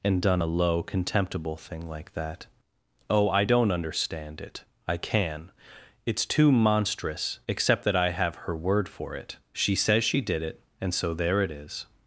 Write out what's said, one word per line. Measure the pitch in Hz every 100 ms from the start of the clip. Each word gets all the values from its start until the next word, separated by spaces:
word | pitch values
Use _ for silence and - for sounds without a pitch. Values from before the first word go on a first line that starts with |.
and | 104 92
done | 98 90
a | 85
low, | 85 87 85
contemptible | - 95 90 104 95 90 80 80
thing | - 80 82
like | 78 80
that! | - 80 85 - _ _ _ _ _ _
Oh, | 107 104
I | 98
don't | 101 123 113
understand | 87 80 - - 80 76 76
it | - - _ _ -
I | 87
can; | - 110 87 78 87 _ - - - _ -
it's | 107
too | - - 151
monstrous | 127 110 107 101 - 80 76 - - -
except | 104 - 117
that | 107 92
I | 90
have | 87 90 -
her | - 82
word | 87 104 92
for | - 73
it. | 71 - - _
She | - - 95
says | - 110
she | 110 147
did | 104 80
it, | 80 - _ _
and | 92
so | - 87
there | 82 85 98
it | 95
is. | 71 76 - - _